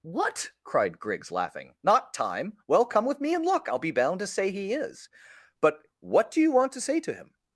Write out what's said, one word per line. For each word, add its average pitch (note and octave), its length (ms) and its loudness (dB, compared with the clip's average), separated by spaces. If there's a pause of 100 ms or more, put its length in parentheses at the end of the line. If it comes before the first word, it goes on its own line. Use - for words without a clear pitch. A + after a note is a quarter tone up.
"What!" G#3+ 500 -6 (120)
cried G2+ 360 0
Griggs, G2 320 -6
laughing. E2+ 520 -6
"Not A#3 300 2
time? A#2 440 -4 (100)
Well, F#3+ 180 4
come A3 200 2
with C#4 160 -2
me D4+ 120 -2
and E4 120 -2
look; F4+ 240 0
I'll B2+ 100 -2
be D#3+ 120 -2
bound C#3 280 2
to G3+ 80 -6
say G3 240 -2
he G3 220 -4
is. - 360 -8 (520)
But D#3 240 2 (140)
what D#3 320 2
do D#4+ 100 2
you D#4 100 4
want C4 220 4
to B3+ 80 -10
say D#4 200 0
to - 120 -6
him?" - 200 -16 (220)